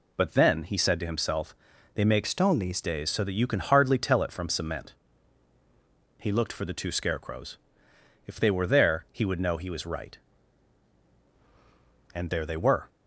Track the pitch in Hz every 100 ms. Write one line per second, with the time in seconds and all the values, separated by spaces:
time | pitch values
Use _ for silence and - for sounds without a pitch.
0 | _ - 92 - 160 80 82 101 - 85
1 | 85 82 - 78 78 - _ - _ -
2 | 104 107 - - 196 143 90 92 90 78
3 | 78 - 98 98 123 98 - 139 135 131
4 | - 120 78 - 85 - 80 76 - _
5 | _ _ _ _ _ _ _ _ _ _
6 | _ _ 107 101 113 - 90 90 90 -
7 | 90 73 - 62 62 - _ _ _ _
8 | _ _ - - 110 92 92 139 92 80
9 | - - - 87 90 82 90 80 85 78
10 | 53 - _ _ _ _ _ _ _ _
11 | _ _ _ _ _ _ _ _ _ _
12 | _ 87 87 85 78 80 113 107 - _